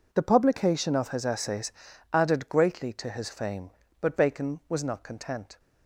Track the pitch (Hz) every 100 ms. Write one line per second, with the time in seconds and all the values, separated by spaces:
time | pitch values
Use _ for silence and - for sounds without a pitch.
0 | _ - - 226 262 - 185 165 - 139
1 | 127 127 123 113 - 104 110 - - -
2 | _ 160 160 151 127 151 175 - 127 107
3 | 120 107 110 - 107 98 92 _ _ _
4 | 165 - 143 139 143 151 _ 160 143 110
5 | - 113 - 123 98 - _ _